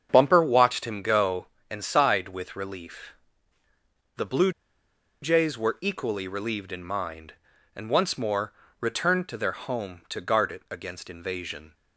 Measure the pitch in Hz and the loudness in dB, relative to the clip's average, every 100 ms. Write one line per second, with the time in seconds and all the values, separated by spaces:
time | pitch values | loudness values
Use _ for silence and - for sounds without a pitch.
0 | _ 127 139 175 160 120 123 - 117 107 | _ 6 8 6 6 6 6 4 -6 -6
1 | 101 107 98 92 - _ _ 104 - 156 | 2 2 2 0 -8 _ _ -10 0 4
2 | 139 104 92 92 90 98 98 95 85 - | 4 2 -2 -8 -8 -8 -8 -8 -12 -16
3 | - - _ _ _ _ _ _ _ _ | -18 -20 _ _ _ _ _ _ _ _
4 | _ - 101 135 190 - _ _ _ _ | _ -8 -4 2 2 0 _ _ _ _
5 | _ _ 143 165 160 117 110 - 196 190 | _ _ 2 2 2 0 -2 0 -6 -2
6 | 123 101 95 98 110 107 95 90 87 101 | -4 -2 -4 -4 -4 -6 -6 -10 -6 -4
7 | 87 80 78 - _ _ _ - 110 147 | -4 -8 -18 -20 _ _ _ -14 0 0
8 | 190 - 113 101 104 _ _ _ 117 - | 0 -4 -2 -2 -2 _ _ _ -4 -2
9 | 175 185 175 110 104 - - 123 98 90 | 0 0 -2 -4 -4 -4 -6 -6 -6 -12
10 | _ 104 90 110 101 85 _ 90 92 87 | _ -10 0 2 2 -4 _ -10 -10 -12
11 | - 85 90 92 85 78 78 _ _ | -14 -10 -6 -6 -8 -12 -16 _ _